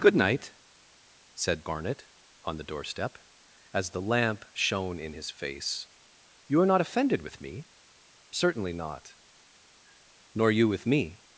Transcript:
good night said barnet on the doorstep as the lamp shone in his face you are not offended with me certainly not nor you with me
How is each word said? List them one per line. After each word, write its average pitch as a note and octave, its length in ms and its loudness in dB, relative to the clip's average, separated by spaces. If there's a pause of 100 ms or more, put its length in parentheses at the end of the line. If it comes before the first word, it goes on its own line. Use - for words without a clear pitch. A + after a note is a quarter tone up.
good C3 140 8
night A2 400 2 (800)
said D#2+ 280 -2
barnet D#2+ 440 -6 (360)
on E2 140 -4
the D#2 60 -10
doorstep D#2 560 -6 (520)
as F#2+ 200 -2
the F#2 100 -4
lamp A2 500 0
shone F#2 480 -2
in D#2 140 -8
his D#2 180 -12
face - 600 -8 (580)
you D3+ 140 4
are F#3+ 40 6
not F#3+ 140 4
offended A#3+ 420 0
with - 200 -14
me D2 260 -10 (640)
certainly A#2+ 400 0
not D#2 440 -8 (1160)
nor A2 200 4
you A2 160 6
with G2 180 -2
me A2+ 320 0 (180)